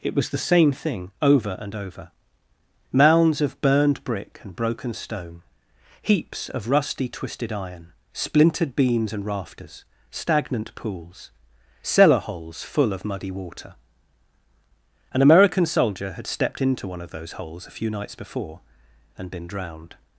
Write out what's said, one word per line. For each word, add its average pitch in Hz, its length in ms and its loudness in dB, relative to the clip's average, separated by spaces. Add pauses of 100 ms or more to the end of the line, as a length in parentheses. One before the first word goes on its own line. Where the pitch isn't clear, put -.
It - 140 -4
was 143 140 0
the - 80 -4
same 165 340 4
thing 107 400 -6 (100)
over 123 380 2
and 101 160 -10
over; 95 340 -10 (840)
mounds 160 480 6
of 143 220 0
burned 143 420 2
brick - 380 -6
and 95 140 -12
broken 117 400 -2
stone, 85 460 -10 (600)
heaps - 480 -2
of 110 200 -6
rusty, 135 380 0
twisted - 440 -8
iron, 90 380 -8 (220)
splintered 156 640 2
beams 117 380 0
and 101 140 -6
rafters, 98 580 -8 (260)
stagnant 135 640 -2
pools, 90 580 -10 (500)
cellar 160 380 6
holes 82 440 -10
full 117 300 0
of 90 100 -8
muddy 98 280 -6
water. 92 440 -10 (1400)
An 131 100 2
American 180 440 8
soldier 98 480 -2
had 110 140 -10
stepped - 340 -4
into 131 260 0
one 90 140 -8
of 85 100 -10
those 82 220 -10
holes 85 340 -10
a - 40 -20
few 110 180 -4
nights 104 260 -8
before, 87 460 -10 (560)
and 92 120 -10
been 87 180 -8
drowned. 85 480 -10 (240)